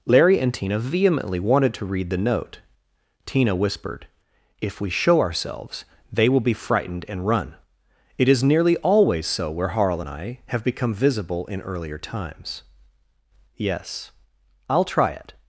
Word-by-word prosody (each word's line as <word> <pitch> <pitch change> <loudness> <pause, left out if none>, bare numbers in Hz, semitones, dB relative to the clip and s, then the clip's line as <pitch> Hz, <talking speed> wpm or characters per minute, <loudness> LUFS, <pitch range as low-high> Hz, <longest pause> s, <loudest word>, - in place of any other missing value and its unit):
Larry 175 +10 +7
and 125 -1 0
Tina 100 -2 -2
vehemently 135 - +1
wanted 130 +7 +3
to 105 - -7
read 95 -2 -4
the 90 - -2
note. 110 +4 -2 0.7
Tina 125 -8 +2
whispered: 100 +2 -4 0.5
"If 100 -2 -6
we 100 - -3
show 165 - +4
ourselves, 85 - -4 0.3
they 110 - +4
will 135 +2 +5
be 115 -3 -2
frightened 90 -7 -1
and 95 -1 -6
run. 115 -1 0 0.6
It 130 +1 +4
is 135 -2 +6
nearly 165 +5 +4
always 190 - +3
so 85 -5 -2
where 90 +3 -3
Harl 95 -4 0
and 85 - -8
I 90 - -9
have 120 -2 -3
become 125 -1 -1
visible 105 -8 -1
in 95 -2 -7
earlier 85 -5 -7
Times." - - -9 0.9
"Yes. - - -5 0.6
I'll - - +3
try - - +2
it." - - -15
105 Hz, 155 wpm, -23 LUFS, 90-130 Hz, 0.9 s, Larry